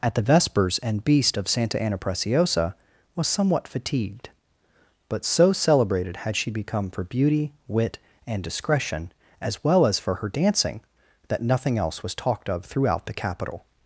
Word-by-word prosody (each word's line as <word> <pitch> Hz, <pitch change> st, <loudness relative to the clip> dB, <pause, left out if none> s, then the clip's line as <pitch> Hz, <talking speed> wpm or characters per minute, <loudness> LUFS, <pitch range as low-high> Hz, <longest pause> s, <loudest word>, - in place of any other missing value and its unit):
At 115 Hz, -3 st, 0 dB
the 120 Hz, -, +2 dB
vespers 105 Hz, -, +4 dB
and 110 Hz, -4 st, -3 dB
beast 145 Hz, -6 st, +4 dB
of 100 Hz, -2 st, -4 dB
Santa 115 Hz, -1 st, +1 dB
Anna 110 Hz, -3 st, -1 dB
Preciosa 100 Hz, -, +1 dB, 0.4 s
was 165 Hz, -3 st, 0 dB
somewhat 195 Hz, -6 st, +2 dB
fatigued; 120 Hz, -4 st, -5 dB, 0.8 s
but -, -, -5 dB
so 175 Hz, +3 st, +6 dB
celebrated 100 Hz, -, +2 dB
had 110 Hz, +1 st, -5 dB
she 115 Hz, -, 0 dB
become 105 Hz, -2 st, -4 dB
for 95 Hz, -, -6 dB
beauty, 145 Hz, +8 st, +1 dB
wit, 115 Hz, +1 st, -1 dB, 0.3 s
and 105 Hz, -5 st, -4 dB
discretion, 85 Hz, -, -2 dB, 0.3 s
as -, -, -5 dB
well 165 Hz, +2 st, +6 dB
as 100 Hz, -, +2 dB
for 95 Hz, -, -3 dB
her 105 Hz, +4 st, -6 dB
dancing, 185 Hz, -, +1 dB, 0.5 s
that -, -, -2 dB
nothing 130 Hz, +1 st, +1 dB
else 80 Hz, -7 st, -3 dB
was -, -, -5 dB
talked -, -, -3 dB
of -, -, -3 dB
throughout -, -, 0 dB
the -, -, -8 dB
capital. -, -, -7 dB
115 Hz, 165 wpm, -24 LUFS, 100-150 Hz, 0.8 s, so